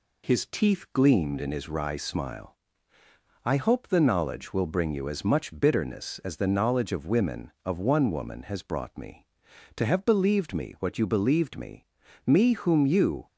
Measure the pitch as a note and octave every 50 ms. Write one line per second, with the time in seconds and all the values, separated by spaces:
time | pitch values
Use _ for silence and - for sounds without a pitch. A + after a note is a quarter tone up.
0 | _ _ _ _ - - B2 A#2 - _ - - G#3+ G#3 G3+ - - _ _ C3
1 | C3+ C#3+ B2+ F#2+ D#2+ C#2+ C#2+ C2+ C#2+ C#2 D2 D2 D2 D#2 D2+ D#2 D2 D2 D2 D2+
2 | - - - F2 C#2+ C2 A1+ G#1 G#1 - _ _ _ _ _ _ _ _ _ _
3 | _ _ _ _ _ _ _ _ _ A#2 C3+ C#3 - A3 B3 B3 - _ F#3+ F3
4 | D#3 B2+ G2+ F2+ D#2+ C2+ B1+ C2 - - - F#2+ F#2 D#2+ E2 F2+ E2 D#2+ D2+ C#2
5 | C2+ C#2+ D2+ - - G2 C3 D#3 - - E2 D2+ - D3 C#3+ G2+ D2+ B1+ B1 G#1+
6 | - - - - - F#2+ E2+ _ G2+ F#2+ G2 G2 G#2+ A#2 B2+ B2+ A#2 - G2 D#2
7 | C#2 E2 G#2 A#2 G2+ D2+ A#1+ A#1 A#1 - _ _ _ F#2 F2 E2+ F#2 A#2 D3 D#3
8 | C#3+ A2 E2 C#2+ A1+ A#1 A1+ A#1+ C2 - G2+ F#2 - - E2+ C#2 B1+ B1+ _ -
9 | A#1 G#1+ - - _ _ _ _ _ _ - - - - - - B2 G#2+ D#3+ F#3+
10 | - - A3 G3 F#3 G3+ G#3 G3+ E3+ - F#2+ D#2+ C2 G#1 - _ - F2+ - -
11 | A2+ F2+ A2 G2+ G2 B2 D3 E3 E3 - - - A#1 G1+ G#1 - _ _ _ _
12 | _ - - - _ - C3+ F3+ A3+ B3 A#3 - - F3 E3 D3+ C#3+ C3+ D#3+ G3+
13 | E3 F#2+ D2 C2 - _ _